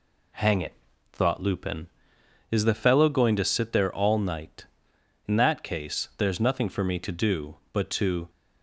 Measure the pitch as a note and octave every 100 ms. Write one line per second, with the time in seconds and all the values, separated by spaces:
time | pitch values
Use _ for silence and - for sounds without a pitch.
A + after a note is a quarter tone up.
0 | _ _ _ - G#2+ G2 D#2+ _ _ _
1 | _ - F#2 - F#2+ F#2 F2 E2 F2+ _
2 | _ _ _ _ _ A2+ A2 G#2+ B2 C3+
3 | D#3 C3+ A#2 G2+ F#2 - - G#2+ F#2+ -
4 | G#2 A2 G2 D#2+ D#2 - - _ _ _
5 | _ _ - G#2+ C3 D3 - E2 D2+ -
6 | - - G2+ F2 A#2 - G#2+ - F#2+ F2+
7 | - F2 A2 F2 D2+ - _ G#2 F#2 -
8 | G2 F2 E2+ _ _ _